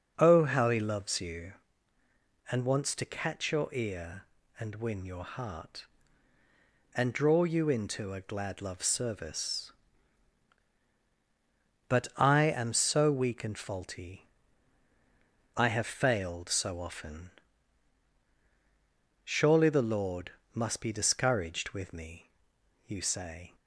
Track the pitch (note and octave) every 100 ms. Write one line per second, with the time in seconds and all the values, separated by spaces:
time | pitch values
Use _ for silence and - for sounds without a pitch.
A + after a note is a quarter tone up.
0 | _ - D#3+ E3+ D3 C#3 A#2 A#2 G#2+ G#2
1 | F#2+ - F2 E2+ F2 - _ _ _ _
2 | _ _ _ _ - B2+ B2 C3+ C#3 -
3 | - - D#3+ D#3 - D#3 - C3 A2 F2+
4 | E2+ F#2 _ _ _ - A2 G#2 A#2 G2
5 | F#2 F2+ F2 - A#2 D#2+ - - - _
6 | _ _ _ _ _ _ _ _ _ -
7 | B2 A#2 D3 D#3+ F3 E3 D3+ B2 G2+ -
8 | G2+ F#2+ - G#2 G2 F#2+ G2 F2+ - -
9 | B2 G2+ D#2+ - - - - _ _ _
10 | _ _ _ _ _ _ _ _ _ _
11 | _ _ _ _ _ _ _ _ _ B2
12 | - - C3+ D3 D#3 B2 A#2 - - D3+
13 | D3+ C3+ B2+ A2+ A2 G#2 - F#2+ F2+ -
14 | F2+ F#2+ _ _ _ _ _ _ _ _
15 | _ _ _ _ _ - A#2 A2+ A#2 -
16 | C#3 A2 F2+ F2 F2+ - G#2 F2 F2 -
17 | D#2+ D#2 F2+ - _ _ _ _ _ _
18 | _ _ _ _ _ _ _ _ _ _
19 | _ _ - - D3+ D#3+ D#3+ C#3+ A2+ G#2+
20 | G2 F2+ F2 - _ A#2+ A2+ - A#2+ G#2+
21 | - - C3 A#2 E2 E2+ - G2+ F2+ E2+
22 | D#2+ E2 _ _ _ _ _ _ _ G2+
23 | - - F2+ E2 F2 _